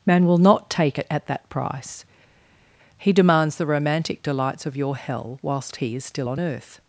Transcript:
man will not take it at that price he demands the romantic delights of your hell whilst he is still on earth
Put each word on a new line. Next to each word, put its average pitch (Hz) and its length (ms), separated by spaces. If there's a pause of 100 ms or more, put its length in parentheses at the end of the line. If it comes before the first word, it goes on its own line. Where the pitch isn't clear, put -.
man 180 200
will 175 140
not 196 300
take 151 300
it - 120
at 151 160
that - 240
price - 560 (920)
he 202 120
demands 165 440
the 170 100
romantic 147 560
delights 135 460
of 135 100
your 139 180
hell 123 460
whilst 139 360
he 120 180
is 135 100
still 123 240
on 135 140
earth 165 380 (100)